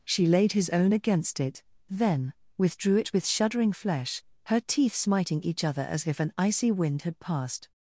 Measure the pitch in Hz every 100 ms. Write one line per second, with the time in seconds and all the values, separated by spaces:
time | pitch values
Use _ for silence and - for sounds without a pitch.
0 | - - 165 175 202 208 175 175 190 208
1 | 226 180 170 - 131 - _ - _ 190
2 | 226 147 131 - - - 180 - 196 202
3 | - 196 - - 220 240 226 185 175 143
4 | 127 - - - - 226 - - 262 -
5 | 202 196 175 156 170 165 160 139 135 156
6 | 160 143 156 - 196 208 240 190 156 143
7 | 170 - - 151 127 - - _